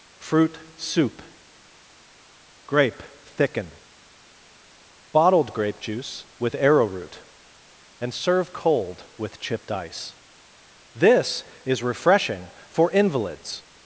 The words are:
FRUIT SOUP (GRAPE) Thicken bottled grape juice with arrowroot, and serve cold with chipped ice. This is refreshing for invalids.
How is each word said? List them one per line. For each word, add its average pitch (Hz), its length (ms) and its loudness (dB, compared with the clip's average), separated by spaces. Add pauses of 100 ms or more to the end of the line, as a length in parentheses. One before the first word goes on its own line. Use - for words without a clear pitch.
(180)
FRUIT 160 400 0 (160)
SOUP - 460 -2 (1400)
(GRAPE) 139 360 0 (220)
Thicken 113 480 -4 (1400)
bottled 160 420 4
grape 104 280 -4
juice - 460 -10 (120)
with 120 220 -2
arrowroot, 113 640 2 (800)
and 123 140 -8
serve 180 400 -2
cold 101 520 -2 (120)
with 107 220 -8
chipped - 320 -8
ice. 90 440 -10 (800)
This 175 480 2 (220)
is 131 180 -2
refreshing 120 680 0 (180)
for 170 220 2
invalids. 139 720 -2 (220)